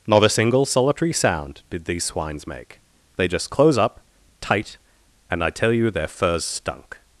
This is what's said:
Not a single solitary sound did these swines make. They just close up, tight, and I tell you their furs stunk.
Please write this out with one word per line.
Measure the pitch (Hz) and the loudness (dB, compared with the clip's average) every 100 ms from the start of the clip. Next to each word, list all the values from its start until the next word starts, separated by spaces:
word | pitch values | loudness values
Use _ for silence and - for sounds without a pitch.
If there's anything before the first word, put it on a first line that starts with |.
| - | 4
Not | 107 | 6
a | 104 | 6
single | - 113 127 | 4 2 2
solitary | 139 131 131 - 165 | 2 2 2 0 -2
sound | - 120 82 71 - _ | 0 0 0 -6 -14 _
did | 90 | -10
these | 80 87 | -6 -6
swines | - 87 78 76 - | -4 -6 -6 -10 -12
make. | 65 60 - _ _ _ - | -14 -16 -20 _ _ _ -4
They | 92 | -2
just | 85 - | -2 -4
close | - 156 123 | 2 4 4
up, | 113 - _ _ _ _ | 0 -4 _ _ _ _
tight, | - 104 - - _ _ _ _ _ | -2 -2 -2 -18 _ _ _ _ _
and | 87 | -4
I | 82 | -4
tell | - 113 | -2 0
you | 117 113 | 0 0
their | 85 78 | 0 -2
furs | - 90 85 | 0 0 0
stunk. | - - - 65 - - _ _ | -4 -8 -8 -10 -18 -20 _ _